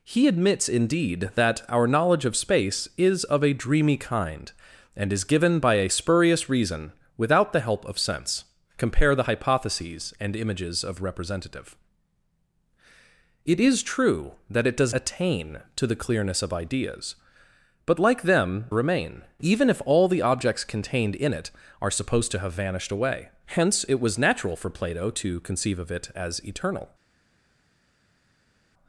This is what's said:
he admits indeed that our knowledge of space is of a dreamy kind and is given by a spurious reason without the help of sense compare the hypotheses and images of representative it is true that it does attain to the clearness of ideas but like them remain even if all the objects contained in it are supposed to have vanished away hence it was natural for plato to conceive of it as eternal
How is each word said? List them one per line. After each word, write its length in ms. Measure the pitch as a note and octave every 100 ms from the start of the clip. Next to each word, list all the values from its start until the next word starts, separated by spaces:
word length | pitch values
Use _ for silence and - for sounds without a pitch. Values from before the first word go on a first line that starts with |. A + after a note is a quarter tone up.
he 240 | - A3+ C#4+
admits 400 | E3+ F#3+ F3+ -
indeed 600 | A#2+ A#2 D#3+ B2 F2 G2
that 260 | - A#2 A2+ -
our 180 | A#2+ A#2+
knowledge 380 | C#3+ F3 E3+
of 100 | C3
space 520 | - - F3+ G2 - - -
is 260 | F#3 F#3
of 180 | - D3
a 100 | D3
dreamy 440 | C3+ A#2+ D3+ D3+ C#3
kind 540 | - A#2 E2 D#2 - - - - _
and 180 | - G2+
is 100 | G2
given 360 | - D3+ F3 E3+
by 160 | B2+
a 140 | G#2+ F#2+
spurious 600 | - - E3+ E3+ E3 -
reason 440 | C3 G2+ D#2+ D#2 - _ -
without 360 | A2+ D#3+ G#3
the 60 | E3
help 260 | A2+ G#2
of 140 | - -
sense 460 | - D2+ A#1+ - - _ _ -
compare 360 | A#2 - D3
the 160 | C3+ B2
hypotheses 840 | A2 - C3 G#2 - E2+ D#2+ - -
and 200 | G#2 G2+
images 480 | A2 F#2 F2 E2+ -
of 160 | F2+
representative 760 | F#2+ F2 F2 F#2+ - C2+ - - _ _ _ _ _ _ _ _ _ _ _ _ _ _ _ _
it 160 | - F3+
is 240 | B3+ B3
true 520 | - - B3 F2+ C2+ - _
that 160 | A2 A#2+
it 120 | B2
does 180 | C3
attain 720 | B2+ - - F3+ A2+ D#2 D2+ - -
to 120 | B2
the 80 | A2
clearness 460 | - A2+ G2 F2+
of 100 | F#2
ideas 640 | F2 E2 C3 G2+ - - - _ _ _ _ _ _ -
but 140 | D#3
like 240 | G#3 B3
them 480 | E3+ F3 F2+ G2 A#2
remain 500 | A2 C#3 F3 D#2+ A#1+ - _
even 280 | D#3+ A3 C4+
if 120 | - -
all 220 | D#3 F#3
the 140 | F3
objects 420 | A#2 B2+ B2 G#2+
contained 520 | - A2 G2 C3 G#2+ F#2+
in 180 | C#3+
it 180 | D#2+ - - - -
are 100 | G2
supposed 400 | - - A#2 A2
to 80 | F#2
have 140 | F#2+
vanished 380 | F2 G2 F#2 -
away 400 | G2+ C3 - - _ -
hence 360 | - E3+ G#3 -
it 100 | C3
was 220 | A#2 G2
natural 380 | D3+ A#3+ F#2+ E2
for 140 | F#2+
plato 400 | - F2 E2+ G2+
to 320 | - G2+ F2
conceive 360 | - F#2+ G#2+ F2+
of 140 | E2
it 180 | F2 - -
as 240 | F2 E2+ G#2
eternal 440 | G2 F#3 F3+ - _ _ _ _ _ _ _ _ _ _ _ _ _ _ _ _ _ _ _